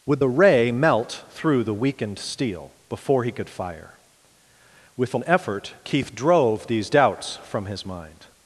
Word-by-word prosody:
Would 145 +1 0
the 140 - +3
ray 125 -5 +6
melt 125 -2 +1
through 135 -8 0
the 110 -1 -3
weakened 115 -4 -3
steel - - -6 0.2
before 135 -4 -1
he 120 - -2
could - - -9
fire? - - -12 1.0
With 125 +1 -2
an 125 - -2
effort 140 - 0
Keith 135 -7 -3
drove 125 -4 +3
these 110 -5 -2
doubts - - +2
from 95 - -7
his 100 -1 -9
mind 85 -4 -14
120 Hz, 155 wpm, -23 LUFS, 105-140 Hz, 1.0 s, ray